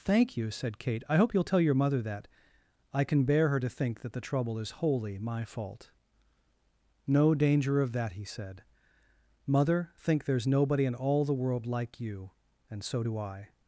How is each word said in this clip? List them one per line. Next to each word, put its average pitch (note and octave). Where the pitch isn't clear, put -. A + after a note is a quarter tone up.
"Thank A3+
you," A2
said A2
Kate. A2+
"I D#3
hope A3
you'll F#3
tell F#3
your D3+
mother C#3
that. G#2
I C#3
can C#3+
bear D3
her C#3
to B2
think A#2+
that A#2+
the B2
trouble A#2
is A2
wholly A2+
my A#2
fault." G#2
"No D3
danger C#3+
of C3
that," A#2
he G2+
said. F#2+
"Mother D3+
think D#3
there's B2+
nobody C#3
in B2
all C#3
the C#3+
world B2+
like A#2+
you, G2+
and G#2
so A#2+
do A2+
I." G2+